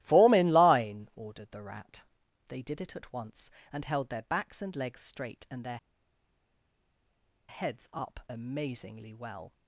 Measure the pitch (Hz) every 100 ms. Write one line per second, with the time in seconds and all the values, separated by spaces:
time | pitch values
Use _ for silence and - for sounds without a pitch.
0 | - 160 233 214 175 160 175 135 110 104
1 | 107 - 107 104 104 107 104 104 - -
2 | _ _ _ _ _ 131 123 147 185 170
3 | - 123 110 - - - - 143 139 147
4 | 127 117 - 175 - - 196 143 127 -
5 | - - 123 - - 127 123 120 _ _
6 | _ _ _ _ _ _ _ _ _ _
7 | _ _ _ _ - - 175 113 - -
8 | 131 - - 117 120 139 147 120 110 110
9 | 110 110 120 98 82 _